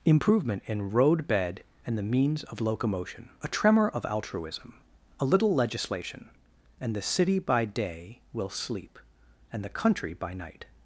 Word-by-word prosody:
Improvement 155 - +4
in 105 -3 -4
road 145 +8 +4
bed 95 -3 0 0.2
and 115 - -2
the 105 - -3
means 135 +8 +1
of - - -11
locomotion, 110 -4 -3
a - - -2
tremor 215 0 +5
of - - -4
altruism, 90 -6 -5 0.5
a 140 - +1
little 195 +8 +4
legislation, 120 -7 -2 0.5
and 115 - -3
the 105 - -4
city 190 - +3
by 125 -10 +2
day 95 +1 -6
will - - -4
sleep - - -6 0.6
and 110 -3 -5
the 100 - -7
country 210 - 0
by 90 -1 -7
night. 90 -3 -12
115 Hz, 155 wpm, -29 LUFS, 100-155 Hz, 0.6 s, tremor